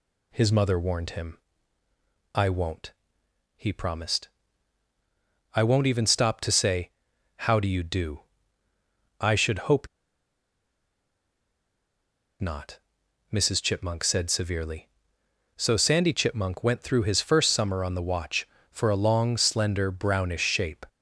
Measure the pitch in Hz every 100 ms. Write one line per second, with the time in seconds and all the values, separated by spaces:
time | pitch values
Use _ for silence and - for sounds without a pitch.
0 | _ _ _ - 110 107 101 90 90 87
1 | 85 - 82 - _ _ _ _ _ _
2 | _ _ _ - 98 90 82 80 - _
3 | _ _ _ _ _ _ 110 - 92 82
4 | 82 - - _ _ _ _ _ _ _
5 | _ _ _ _ _ - 113 135 135 120
6 | 110 - 117 - - - 104 90 87 _
7 | _ _ _ - - 110 101 90 82 95
8 | 80 76 _ _ _ _ _ _ _ _
9 | _ _ 104 107 - 98 - 143 - _
10 | _ _ _ _ _ _ _ _ _ _
11 | _ _ _ _ _ _ _ _ _ _
12 | _ _ _ _ 90 73 - - _ _
13 | _ _ _ 107 - 95 - - 90 82
14 | - 98 87 - 87 85 80 80 _ _
15 | _ _ _ _ _ - - 110 - 160
16 | 175 131 120 117 95 90 120 120 - 127
17 | 104 98 - 156 - - 104 95 92 90
18 | 87 87 80 - - _ _ - 113 101
19 | 107 113 117 120 - 110 107 98 95 92
20 | 101 98 90 85 - - 85 78 - _